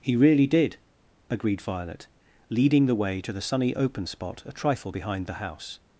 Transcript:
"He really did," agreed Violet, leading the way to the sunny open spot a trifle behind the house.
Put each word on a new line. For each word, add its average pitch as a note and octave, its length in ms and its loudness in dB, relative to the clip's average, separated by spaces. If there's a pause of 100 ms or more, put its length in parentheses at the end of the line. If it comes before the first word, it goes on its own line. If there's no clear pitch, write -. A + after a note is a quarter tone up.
"He B2 120 2
really C#3 320 6
did," D3 300 2 (520)
agreed G#2 320 -2
Violet, F2+ 460 -8 (420)
leading C#3 360 4
the B2+ 100 2
way G2 240 -2
to G2+ 140 -8
the F#2+ 80 -6
sunny B2+ 340 -2
open B2 320 -2
spot - 400 -12
a - 60 -12
trifle C3+ 400 -4
behind F#2 360 -6
the F2+ 140 -10
house. - 400 -12 (200)